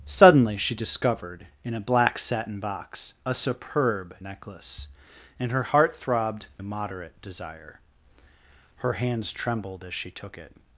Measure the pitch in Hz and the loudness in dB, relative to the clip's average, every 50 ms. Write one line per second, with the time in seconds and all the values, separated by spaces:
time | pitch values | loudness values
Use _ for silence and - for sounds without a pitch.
0 | - - - - 202 180 170 139 120 107 104 98 - - 117 - 113 - - - | -6 -4 6 10 10 12 12 10 6 6 2 -2 -4 -4 -4 -2 -2 -4 -2 0
1 | - 127 117 - - 87 90 87 87 - _ _ - 120 113 113 101 123 123 123 | 0 0 0 -2 -8 -14 -14 -16 -18 -20 _ _ -8 -6 -6 -6 -2 2 4 4
2 | 120 117 - - - - 123 110 113 107 104 101 104 104 98 87 78 - - - | 4 4 2 0 -4 -4 -4 -4 -4 -6 -6 -6 -6 -6 -6 -6 -10 -12 -12 -10
3 | - - - _ _ 131 127 - - 135 120 - - - - 151 135 120 107 98 | -10 -10 -12 _ _ -2 0 0 0 0 -2 -4 -8 -4 -2 0 2 2 0 -2
4 | 92 85 92 - 95 98 98 - - 104 95 82 - - - - - - - - | -8 -12 -14 -14 -12 -14 -12 -12 -14 -16 -16 -12 -10 -10 -10 -10 -12 -14 -16 -20
5 | - - - - - - _ - 127 117 120 131 120 - - 147 156 156 - - | -20 -20 -20 -20 -20 -20 _ -6 -4 -2 -2 -2 -2 4 4 4 4 4 0 -8
6 | - 131 123 117 110 110 107 107 - - - - 98 101 104 104 104 101 98 92 | -2 0 0 0 0 -2 -4 -6 -14 -18 -16 -12 -10 -8 -6 -6 -6 -6 -8 -10
7 | 87 80 _ - - 101 90 - 92 80 80 80 78 76 - - _ _ _ _ | -12 -14 _ -16 -16 -14 -12 -10 -10 -12 -12 -14 -18 -20 -20 -20 _ _ _ _
8 | _ - _ - - - - _ _ - - - _ _ _ - - 123 113 - | _ -20 _ -20 -20 -20 -20 _ _ -20 -20 -20 _ _ _ -4 -4 -4 -2 0
9 | 120 123 120 113 104 - - - - 123 117 113 101 98 95 87 92 90 - - | -2 -2 -2 -2 -4 -6 -8 -6 -4 -4 -4 -4 -6 -8 -12 -12 -12 -10 -8 -8
10 | - 92 - - - 98 - - 80 69 - - _ _ _ | -8 -10 -12 -14 -14 -14 -14 -16 -18 -18 -20 -20 _ _ _